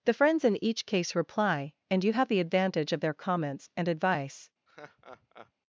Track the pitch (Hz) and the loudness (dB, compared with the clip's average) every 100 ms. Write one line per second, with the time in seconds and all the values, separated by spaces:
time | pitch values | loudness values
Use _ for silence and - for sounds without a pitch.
0 | - 226 285 320 240 196 220 226 - 196 | 0 4 4 4 2 2 -2 -2 -2 -2
1 | 170 175 160 - 208 151 143 _ _ 190 | 0 -2 -2 -2 0 -2 -6 _ _ 0
2 | 196 220 254 202 165 185 190 175 151 160 | 2 0 2 0 2 0 0 0 -2 -2
3 | 156 147 - 180 147 139 - - 170 160 | -2 -4 -2 -2 -2 -6 -10 -4 -2 0
4 | 185 165 139 - - _ _ - 151 _ | 0 0 -4 -14 -20 _ _ -20 -20 _
5 | - 123 _ 123 110 _ _ | -20 -20 _ -20 -20 _ _